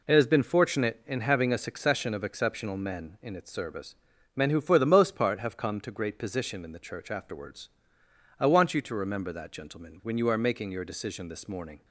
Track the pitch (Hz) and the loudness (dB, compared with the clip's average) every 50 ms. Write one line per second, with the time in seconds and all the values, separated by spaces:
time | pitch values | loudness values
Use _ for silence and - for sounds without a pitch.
0 | _ - 151 151 131 117 156 147 123 - - 175 175 - - 143 123 113 113 - | _ 6 6 6 6 6 4 4 4 4 4 4 4 4 4 0 0 0 -2 -4
1 | _ - 135 127 110 135 143 123 127 123 123 117 - - _ - - 143 135 - | _ -6 -6 -4 2 2 2 2 4 2 0 0 -2 -8 _ -2 0 0 0 0
2 | - 123 107 101 101 98 - - 120 110 - - - 104 98 98 98 98 92 85 | -2 -4 -4 -4 -4 -6 -2 -2 -2 -2 -2 -4 -6 -6 -4 -4 -4 -4 -6 -6
3 | 80 80 90 _ - 120 95 87 _ - - 104 90 80 78 78 71 - - _ | -10 -12 -16 _ -12 -12 -12 -12 _ -10 -8 -8 -8 -6 -8 -12 -14 -14 -20 _
4 | _ _ _ _ _ _ _ 135 135 139 151 156 147 - 180 151 131 143 175 196 | _ _ _ _ _ _ _ 0 0 2 2 0 2 4 4 6 6 8 8 6
5 | 190 190 - - 120 98 104 98 113 117 - - - 107 104 104 - 120 101 117 | 6 6 2 -2 -2 -2 0 -2 -6 -8 -6 -4 -6 -4 -4 -6 -8 -10 -6 -4
6 | 110 104 - _ - 101 95 127 120 - - 95 85 82 80 82 - - 92 85 | -4 -4 -4 _ -8 -4 -4 -4 -4 -4 -8 -10 -10 -12 -14 -16 -14 -12 -12 -12
7 | - - 107 98 - _ 90 71 71 71 - - - _ _ _ _ _ _ _ | -8 -8 -8 -8 -8 _ -12 -12 -12 -14 -14 -18 -20 _ _ _ _ _ _ _
8 | _ _ _ _ _ _ _ _ 139 139 160 180 175 - - 151 - - 123 104 | _ _ _ _ _ _ _ _ 2 6 6 6 4 4 0 -4 -4 -4 -4 -4
9 | 98 98 104 98 92 90 82 85 80 - - - 78 73 - 82 85 82 78 90 | -2 -2 -2 -4 -4 -6 -8 -8 -10 -10 -12 -14 -14 -14 -14 -16 -16 -16 -18 -10
10 | - 113 113 117 117 117 113 110 117 123 120 - 107 98 92 92 92 85 - - | -6 -4 -2 0 2 2 2 2 2 0 0 -2 -6 -6 -4 -6 -6 -8 -8 -8
11 | - 107 - - 90 85 82 - - - 98 90 85 78 76 73 _ _ | -6 -8 -6 -6 -10 -10 -10 -12 -10 -10 -8 -8 -8 -10 -14 -18 _ _